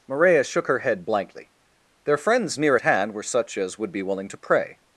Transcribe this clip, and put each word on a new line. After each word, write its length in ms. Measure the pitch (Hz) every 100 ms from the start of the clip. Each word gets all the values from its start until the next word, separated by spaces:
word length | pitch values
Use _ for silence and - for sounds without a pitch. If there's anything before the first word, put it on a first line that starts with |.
| -
Maria 360 | 139 180 160
shook 240 | 123 175 165
her 120 | 127
head 260 | 127 104 87
blankly. 460 | 104 92 - - _ _ _ _ _ -
Their 120 | 147
friends 400 | - 247 175 117
near 180 | 151
at 80 | 123
hand 300 | 151 113 107
were 100 | 104
such 360 | - 123 113 -
as 200 | 92 90
would 140 | 107
be 100 | 98
willing 260 | 95 95 98
to 80 | -
pray. 400 | - 156 - - _